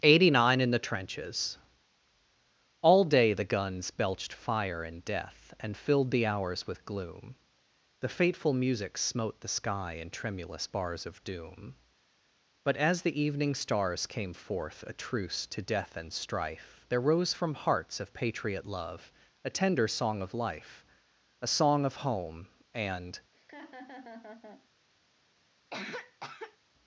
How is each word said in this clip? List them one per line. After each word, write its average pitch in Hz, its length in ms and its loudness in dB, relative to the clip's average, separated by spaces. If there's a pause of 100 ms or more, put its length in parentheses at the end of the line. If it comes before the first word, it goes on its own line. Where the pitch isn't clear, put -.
Eighty 160 340 10
nine 127 240 6
IN 123 100 4
THE 120 80 4
TRENCHES. - 800 -6 (1200)
ALL 185 220 10
day 127 300 6
the 107 100 0
guns 95 480 -2
belched 95 420 -2
fire 95 520 -2
and 82 180 -10
death - 560 -6
And 107 160 -6
filled 139 360 2
the 120 140 4
hours 98 400 -2
with - 200 -8
gloom; 98 500 -8 (640)
The 127 80 -4
fateful 170 460 2
music 127 440 0
smote - 440 -2
the - 80 -10
sky 98 460 -4
In 82 140 -8
tremulous 87 600 -6
bars 87 360 -4
of 85 200 -10
doom; 95 500 -10 (880)
But 139 140 0
as 170 240 2
the 147 200 0
evening 143 340 2
stars 98 520 0
came 95 260 -6
forth - 540 -6
A - 60 -10
truce - 540 -4
to - 140 -6
death 98 360 -4
and 82 160 -10
strife, - 720 -6
There 123 140 0
rose 160 320 2
from 160 220 -2
hearts - 440 0
of - 140 -6
patriot 107 520 -4
love 85 460 -8 (320)
A 135 60 -4
tender 151 400 2
song 107 320 -2
of 95 120 -6
life. 104 520 -8 (560)
A 123 60 -6
song 147 380 2
of 135 120 -2
home 90 500 -4 (260)
and 92 460 -6 (3750)